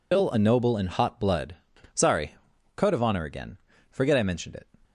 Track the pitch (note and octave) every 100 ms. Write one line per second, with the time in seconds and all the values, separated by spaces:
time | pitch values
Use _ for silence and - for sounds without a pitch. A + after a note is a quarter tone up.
0 | _ F#3+ F#3 A#2 G#2 B2 A#2+ A2 F#2 -
1 | A#2+ - G2+ E2+ C2+ F2+ _ _ - -
2 | D#3+ G#2 D2 - _ _ _ - G3+ D3
3 | A#2 G2 D2+ C2+ A1+ - _ _ _ -
4 | C3+ C#3 G2 E2+ - - - _ _